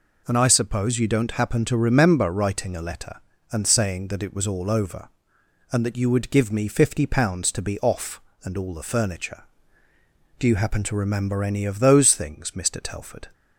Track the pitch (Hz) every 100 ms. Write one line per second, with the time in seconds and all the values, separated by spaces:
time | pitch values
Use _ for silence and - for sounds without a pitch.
0 | _ _ - 120 123 - 107 110 107 117
1 | 110 110 117 - 120 117 113 120 117 127
2 | 170 156 92 95 101 98 95 85 85 78
3 | - - _ _ _ 107 101 - 101 92
4 | 95 98 95 95 101 92 92 110 98 -
5 | - _ _ _ _ _ _ 123 120 120
6 | 123 123 - 139 110 107 104 - 151 -
7 | 143 - 110 90 - - 98 101 123 101
8 | - - _ _ 92 92 92 82 - 117
9 | 104 82 - - - _ _ _ _ _
10 | _ _ _ _ 123 104 113 104 101 104
11 | 101 101 98 98 101 101 101 101 131 143
12 | 135 - 76 76 92 92 - - - -
13 | - - - _ _